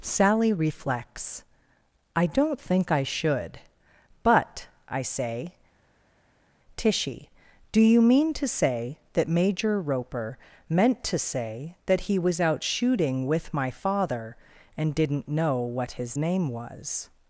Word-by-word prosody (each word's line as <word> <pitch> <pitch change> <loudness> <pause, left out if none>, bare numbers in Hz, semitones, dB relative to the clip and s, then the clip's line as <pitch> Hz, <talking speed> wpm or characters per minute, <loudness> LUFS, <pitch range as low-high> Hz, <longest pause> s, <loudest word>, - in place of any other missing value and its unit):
Sally 220 +3 +4
reflects. 155 - -4 0.7
"I 170 +1 +4
don't 280 - +1
think 185 -8 0
I 145 -3 +3
should. 145 0 -2 0.6
But, - - +3 0.2
I 130 +1 -4
say, 125 +7 -5 1.2
Tishy, 220 -3 -1 0.4
do 220 - +4
you 225 +1 +8
mean 280 +7 +6
to 275 -1 -3
say 125 - -1 0.2
that 165 - +2
Major 195 +5 +1
Roper 125 - -4 0.3
meant 210 +9 +3
to 175 - 0
say 130 +6 -5
that 185 -1 +3
he 200 -2 0
was 180 -1 0
out 160 -3 +2
shooting 160 - +1
with 160 +2 -1
my 135 -4 -1
father 125 - -3 0.4
and 155 -1 -1
didn't 145 -3 -1
know 150 -4 0
what 120 +1 -4
his 125 +2 -7
name 165 +1 0
was?" 120 0 -7
160 Hz, 130 wpm, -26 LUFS, 130-195 Hz, 1.2 s, you